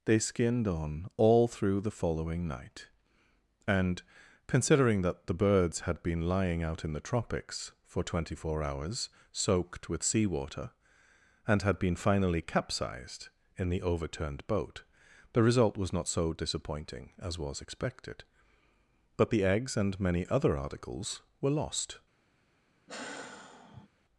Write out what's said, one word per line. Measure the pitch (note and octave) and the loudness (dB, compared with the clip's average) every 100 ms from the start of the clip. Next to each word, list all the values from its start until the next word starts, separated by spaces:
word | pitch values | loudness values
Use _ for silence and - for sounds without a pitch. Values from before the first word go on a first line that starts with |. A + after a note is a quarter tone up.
They | - A2 | 4 4
skinned | - - A#2 A#2+ G#2 | 2 0 2 2 0
on | E2 D#2 D2+ F#2+ - | 0 -2 -6 -8 4
all | A2 A#2 A#2+ | 6 8 4
through | - G2+ G2 | 2 0 0
the | G#2 | -2
following | - F2 D#2+ D#2+ E2+ E2+ | -2 -2 0 -2 -2 -4
night, | B1+ - - - _ _ _ _ _ _ _ - | -6 -12 -18 -20 _ _ _ _ _ _ _ 0
and, | F#2+ F#2 F2 - - - _ - | 2 2 0 -8 -20 -20 _ 0
considering | B2+ - D3+ B2 G2+ | 0 6 6 6 4
that | F2+ - - | 2 0 -6
the | |
birds | E2+ G2+ G2+ F2 - | 2 4 6 4 0
had | - E2 | -4 -4
been | F2 E2 E2+ | -2 0 0
lying | F#2 F#2 E2+ | 2 0 0
out | E2 E2 | -2 -4
in | E2 | -4
the | D2+ | -6
tropics | - B2 - C#2+ - - - _ | -2 -4 -2 -6 -6 -12 -12 _
for | _ F#2+ | _ -6
twenty | F2 F2 D#2+ | -2 -2 -2
four | E2 E2 D#2 | -6 -4 -2
hours | D2 C#2 D2+ A#2+ - _ _ | -2 -4 -6 -6 -8 _ _
soaked | - - F2+ F2 - - | -4 2 2 0 -10 -6
with | E2 | -4
sea | - A2+ | 0 2
water | G#2 D2+ C#2 - - _ _ _ _ _ _ _ - | 2 0 -4 -8 -12 _ _ _ _ _ _ _ 0
and | G2+ | 2
had | G2 F2+ | 2 2
been | F#2 E2+ | 0 2
finally | G#2+ G2 F#2 E2+ | 2 4 4 0
capsized | - F3+ - - - B1 B1+ - - _ _ - | 0 -2 -2 -6 -6 -8 -14 -16 -18 _ _ -4
in | F2+ | -2
the | F2+ | 0
overturned | F2+ E2+ D#2 - D#2 C#2+ - | 0 0 -4 -6 -6 -6 -4
boat, | G#2 B1+ - - _ - - - | -4 -4 -12 -20 _ -20 -20 -2
the | B2 | 4
result | A2+ B2 G#2+ G2+ | 4 6 4 2
was | F2+ | -2
not | F2+ - | -2 -2
so | - E2 | 0 -2
disappointing | D#2 D#2+ D#2+ - D2+ D2+ B1+ C2+ - | -2 -4 -4 -6 -8 -8 -14 -16 -12
as | F#2 E2 | -8 -6
was | C#2+ - | -8 -8
expected. | - - B2+ - - - - _ _ _ _ _ _ _ _ - | -14 -8 -8 -8 -16 -16 -20 _ _ _ _ _ _ _ _ -2
But | A2+ | 0
the | A2 F#2+ | 2 2
eggs | G2+ C3 - | 2 0 -2
and | G2+ F#2 | -2 0
many | F#2 F2 - | 0 0 0
other | C3 D3 D2 | 0 2 0
articles | C#2 - - B1 A2 - _ _ | -4 -10 -10 -8 -8 -10 _ _
were | C#3 | -2
lost. | D3 D2+ - - - _ _ _ _ _ _ _ _ _ - - - - - - - - - - _ _ | -2 -4 -6 -8 -12 _ _ _ _ _ _ _ _ _ -12 -12 -12 -14 -18 -20 -20 -20 -20 -20 _ _